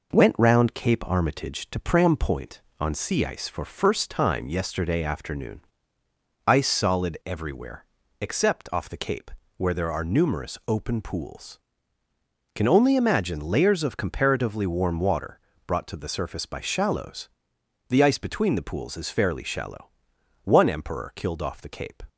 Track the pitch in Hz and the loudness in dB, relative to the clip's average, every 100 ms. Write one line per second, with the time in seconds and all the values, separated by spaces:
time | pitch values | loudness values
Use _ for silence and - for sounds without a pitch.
0 | _ 196 214 - 117 120 120 - 120 117 | _ 6 6 6 6 8 4 2 0 0
1 | - 92 80 - 67 69 - - - 170 | 2 2 2 -2 -10 -10 -8 -8 0 4
2 | 175 151 - 76 - - _ _ 78 73 | 4 4 2 -2 -4 -18 _ _ -4 -4
3 | - 180 73 - - - 76 - 196 220 | -2 -2 -2 -4 -10 -8 -10 0 2 2
4 | - - 127 64 62 87 - - 85 85 | -4 0 0 0 -2 -4 -4 -2 -2 0
5 | 76 73 - 73 55 50 _ _ _ _ | -2 -6 -6 -8 -8 -12 _ _ _ _
6 | _ _ _ _ - 131 139 - 104 92 | _ _ _ _ 4 4 2 0 0 0
7 | 90 78 - 85 78 65 60 57 _ _ | -2 -6 -10 -8 -8 -8 -12 -14 _ _
8 | _ _ 104 - 214 - - 87 - - | _ _ -8 0 0 0 -4 -6 -6 -10
9 | - - - - _ _ 92 87 82 78 | -6 -8 -8 -16 _ _ 0 0 -2 -2
10 | 82 113 170 80 64 - - 110 - 117 | 0 2 2 0 -6 -12 -4 -4 -2 -4
11 | - 92 71 - - - _ _ _ _ | -4 -6 -6 -14 -20 -20 _ _ _ _
12 | _ _ _ _ _ - 110 180 254 269 | _ _ _ _ _ 0 4 6 6 4
13 | 233 139 85 80 76 104 190 185 151 - | 4 2 0 -6 0 2 2 2 -4 -4
14 | 92 - 139 131 120 107 98 85 90 85 | -6 0 2 2 -2 -2 -2 0 0 0
15 | 98 78 - - _ _ - 87 - 82 | 0 0 -4 -16 _ _ -4 -4 -4 -10
16 | 76 - 87 87 - 69 - - 202 95 | -8 -6 -6 -6 -8 -8 -6 -2 0 -2
17 | - - - _ _ _ _ _ _ 127 | -6 -14 -18 _ _ _ _ _ _ 4
18 | 143 - 92 - 214 107 - 78 58 82 | 4 2 -6 -2 0 0 -2 -8 -8 -10
19 | 80 - 98 69 - - 50 - - _ | -4 0 0 0 -6 -8 -8 -12 -20 _
20 | _ _ _ _ - 147 156 78 - 73 | _ _ _ _ 4 6 6 0 -6 -8
21 | 50 - 95 80 73 - - - - - | -8 -6 -6 -4 -6 -8 -16 -10 -10 -10
22 | - | -18